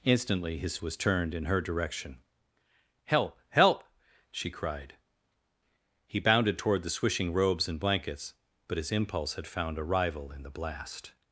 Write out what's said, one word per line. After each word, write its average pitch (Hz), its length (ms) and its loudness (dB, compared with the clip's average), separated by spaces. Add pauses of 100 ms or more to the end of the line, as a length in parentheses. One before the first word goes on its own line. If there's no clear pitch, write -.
Instantly 92 540 2
his 80 240 -4
was 82 140 -4
turned 90 380 2
in 80 120 -4
her 92 140 2
direction. 82 600 -4 (840)
"Help! 123 340 0 (120)
Help!" 180 340 6 (480)
she - 180 -6
cried. 73 440 -6 (1120)
He 104 140 -2
bounded 110 380 4
toward 98 260 2
the 85 60 -4
swishing 92 440 0
robes 92 340 2
and 80 100 -4
blankets, 87 560 -2 (320)
but 87 120 -4
his 80 140 -4
impulse 101 420 -2
had - 140 -10
found 80 300 -4
a 78 60 -4
rival 80 480 -2
in 71 100 -12
the 67 80 -12
blast. - 640 -10 (200)